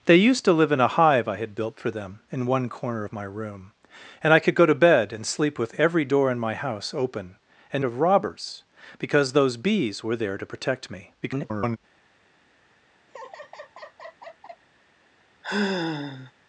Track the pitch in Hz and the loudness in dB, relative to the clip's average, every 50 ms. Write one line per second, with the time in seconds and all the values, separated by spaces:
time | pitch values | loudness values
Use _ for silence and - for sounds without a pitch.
0 | _ - 170 180 202 247 262 247 - 202 175 160 160 143 147 131 123 113 - - | _ 8 6 8 8 4 2 2 2 2 4 4 4 2 4 2 2 2 4 4
1 | 165 156 143 123 107 117 98 95 113 107 101 110 110 113 - - - 123 104 107 | 4 6 6 4 2 -2 -4 -6 -6 -8 -6 -6 -6 -6 -6 -6 -6 -6 -6 -6
2 | 101 95 95 110 _ _ - 131 123 123 131 131 127 117 - - - 123 117 110 | -10 -10 -14 -18 _ _ -8 -6 -2 0 0 0 -2 -4 -8 -8 -8 -6 -6 -6
3 | 104 98 - 104 101 98 98 107 110 107 101 98 92 98 _ _ _ _ - - | -8 -8 -10 -10 -10 -10 -10 -10 -10 -10 -12 -14 -18 -20 _ _ _ _ -20 -20
4 | - - - - - 156 156 160 - 185 143 - 175 156 147 131 165 170 160 127 | -20 -20 -14 -2 4 4 4 6 6 2 4 6 6 6 6 4 6 6 6 4
5 | 107 104 113 107 110 - - - 151 147 147 - 117 - - - 151 170 170 170 | 2 0 -6 -10 -10 -10 -4 -2 -2 -2 -2 -4 -6 -6 0 0 0 0 2 -2
6 | 147 127 139 139 139 131 123 120 117 113 107 98 139 139 113 101 - - - - | 0 2 2 2 2 2 0 -2 -4 -6 -6 -6 -6 -8 -8 -8 -10 -8 -4 -4
7 | 127 127 - 113 95 90 95 _ _ _ _ _ _ _ - 139 135 123 117 127 | -4 -4 -4 -10 -12 -12 -18 _ _ _ _ _ _ _ -4 -4 -4 -4 -2 0
8 | 151 180 196 190 - 95 85 - - - - - _ _ _ _ - - - _ | 2 4 4 2 2 -2 -8 -10 -16 -16 -16 -18 _ _ _ _ -20 -20 -12 _
9 | - 135 - 147 143 127 123 147 139 131 120 117 123 190 220 202 147 107 98 - | -6 0 2 2 2 4 2 2 2 2 0 -2 -2 0 0 0 0 -2 -4 -6
10 | - 110 120 110 113 98 98 101 101 - - - - 139 131 - - - 98 92 | -4 -6 -4 -2 -2 -4 -4 -8 -10 -12 -12 -6 -4 -4 -4 -4 -6 -14 -14 -16
11 | 98 - _ _ - - - 139 160 - 107 104 98 117 117 - _ _ _ _ | -16 -20 _ _ -10 -6 -6 -6 -6 -6 -4 -4 -2 -4 -4 -6 _ _ _ _
12 | _ _ _ _ _ _ _ _ _ _ _ _ _ _ _ _ _ _ _ _ | _ _ _ _ _ _ _ _ _ _ _ _ _ _ _ _ _ _ _ _
13 | _ _ _ 480 508 523 - - 587 _ - - 571 _ _ - 622 554 _ - | _ _ _ -20 -18 -18 -18 -20 -20 _ -20 -20 -20 _ _ -20 -20 -20 _ -20
14 | 605 659 _ _ - 659 - _ - - 679 _ _ _ _ _ _ _ _ _ | -20 -20 _ _ -20 -20 -20 _ -20 -20 -20 _ _ _ _ _ _ _ _ _
15 | _ _ _ _ _ _ _ _ _ - 190 208 208 190 190 180 165 165 156 147 | _ _ _ _ _ _ _ _ _ -6 -2 -2 -2 -2 -2 -4 -4 -4 -6 -6
16 | 143 143 135 131 131 127 _ _ _ | -8 -10 -12 -14 -18 -20 _ _ _